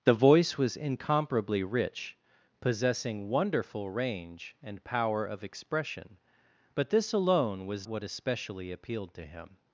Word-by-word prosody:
The 125 - +8
voice 150 +8 +8
was 130 -5 +1
incomparably 130 -7 0
rich, 95 - -3 0.4
possessing 120 -3 -1
wonderful 115 - 0
range 95 -7 -5
and 100 -3 -12
power 110 -3 0
of 105 0 -9
expression, 155 +9 -6 0.6
but 140 - -1
this 220 +1 +3
alone 155 - +2
was 100 +1 -7
what 110 -2 -6
especially 105 -4 -5
appealed 95 0 -8
to 85 - -12
him. 85 +4 -16
115 Hz, 130 wpm, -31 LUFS, 100-135 Hz, 0.6 s, The